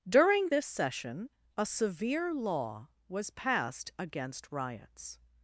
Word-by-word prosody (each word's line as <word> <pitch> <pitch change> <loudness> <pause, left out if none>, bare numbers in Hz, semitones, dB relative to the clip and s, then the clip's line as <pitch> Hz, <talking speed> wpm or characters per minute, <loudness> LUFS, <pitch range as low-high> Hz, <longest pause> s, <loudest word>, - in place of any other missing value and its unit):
During 370 - +8
this 290 -3 +3
session, 135 - -3 0.3
a 210 - +2
severe 230 - 0
law 160 - -3 0.2
was 200 +2 -4
passed 235 - -1
against 145 -9 -7
riots. 125 - -7
195 Hz, 110 wpm, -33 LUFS, -, 0.3 s, During